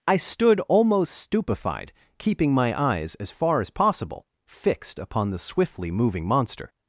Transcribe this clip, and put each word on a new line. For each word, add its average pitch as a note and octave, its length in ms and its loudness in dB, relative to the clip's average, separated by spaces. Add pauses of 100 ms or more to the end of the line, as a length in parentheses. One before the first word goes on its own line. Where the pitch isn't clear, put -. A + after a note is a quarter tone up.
I F#3+ 100 4
stood A3+ 440 2
almost G3+ 520 2
stupefied, - 800 -4 (240)
keeping D#3 360 2
my B2 260 2
eyes, F#2+ 360 -2
as G2+ 160 -10
far D#3+ 280 0
as F#2+ 100 -4
possible, E3+ 560 -2 (220)
fixed - 500 -4
upon G2+ 320 -2
the F2+ 100 -4
swiftly F#2 520 -4
moving F#2 340 0
monster. A#2+ 460 -2 (160)